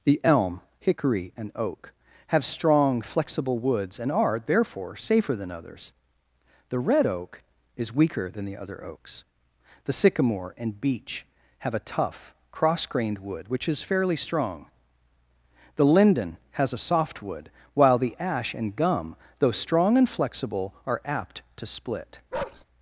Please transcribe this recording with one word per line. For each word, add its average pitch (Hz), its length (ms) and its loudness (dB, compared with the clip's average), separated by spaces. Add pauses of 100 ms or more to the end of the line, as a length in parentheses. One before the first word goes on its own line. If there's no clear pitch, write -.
The 143 200 2
elm, 101 380 2 (180)
hickory 113 560 0
and 110 200 -10
oak 104 360 -6 (360)
have 156 180 2
strong, 143 560 4
flexible 131 560 -4
woods 110 420 -2
and 123 120 -4
are, 127 300 0
therefore, 110 540 -2
safer 220 400 2
than 95 160 -8
others. 85 400 -14 (800)
The 127 100 -2
red 233 260 2
oak 90 360 -4 (340)
is 113 200 -6
weaker 131 340 2
than 101 160 -8
the 98 120 -8
other 95 260 -10
oaks. - 400 -14 (640)
The 139 80 -2
sycamore 110 640 2
and 107 240 -4
beech - 440 -6 (340)
have 120 140 -4
a 110 60 -2
tough, - 540 -4 (180)
cross 165 340 0
grained 107 340 -2
wood 95 280 -8
which 123 200 -4
is 156 140 -2
fairly 190 340 0
strong. 113 520 -4 (1120)
The 147 80 6
linden 147 520 6 (140)
has 131 240 -2
a 117 40 -6
soft - 440 -2
wood, 80 280 -10 (240)
while 131 240 8
the 120 200 -4
ash 160 360 -4
and 110 220 -4
gum, 127 400 -2 (240)
though 127 120 4
strong 180 460 2
and 262 100 6
flexible, 104 680 -4 (120)
are 123 200 -2
apt 139 360 -6 (160)
to 139 80 -10
split. - 540 -8 (600)